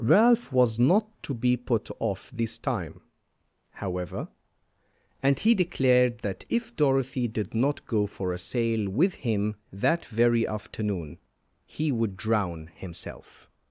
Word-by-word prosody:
Ralph 230 - +5
was 125 -3 +3
not 195 - +4 0.2
to 140 - -3
be 125 +1 +2
put 115 -2 -1
off 100 -1 -3
this 115 -2 -1
time, - - -4 0.7
however, 90 -3 -4 0.9
and 140 0 +3
he 225 +3 +4
declared 125 - +3
that 100 -4 -5
if 235 0 -1
Dorothy 135 - +1
did 110 -2 -4
not 135 +6 0
go 105 -3 +1
for 95 -2 -4
a 90 - -3
sail 115 +2 0
with 160 - +2
him 105 -3 -1 0.2
that 165 - +1
very 115 0 +2
afternoon 105 -6 -4 0.5
he 155 -1 -2
would 115 -5 0
drown 95 -6 -1
himself. 90 -2 -8
115 Hz, 135 wpm, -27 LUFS, 105-135 Hz, 0.9 s, Ralph